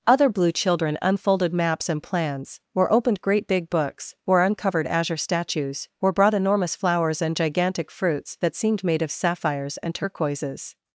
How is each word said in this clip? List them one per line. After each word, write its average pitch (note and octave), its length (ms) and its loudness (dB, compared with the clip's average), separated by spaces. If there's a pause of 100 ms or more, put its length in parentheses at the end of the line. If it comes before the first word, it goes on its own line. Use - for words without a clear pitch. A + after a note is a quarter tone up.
Other C4+ 220 6
Blue F3+ 220 2
Children E3 500 0
unfolded F#3+ 520 0
maps E3+ 340 -2
and D3+ 140 -2
plans, D3 580 -6 (140)
or F#3 180 2
opened A3+ 300 2
great G3+ 260 0
big F3+ 220 -2
books, - 460 -4 (100)
or F#3 180 4
uncovered F#3 440 0
azure E3 300 -2
statues, D#3 720 -4 (100)
or F#3+ 120 2
brought G3+ 220 4
enormous G3 420 0
flowers E3+ 460 0
and D#3+ 160 -2
gigantic E3+ 540 -2
fruits - 500 -4
that E3 160 -2
seemed A3 280 0
made D#3+ 180 0
of D#3 100 -4
sapphires D3 680 -4
and E3 180 -6
turquoises. D3 800 -4 (180)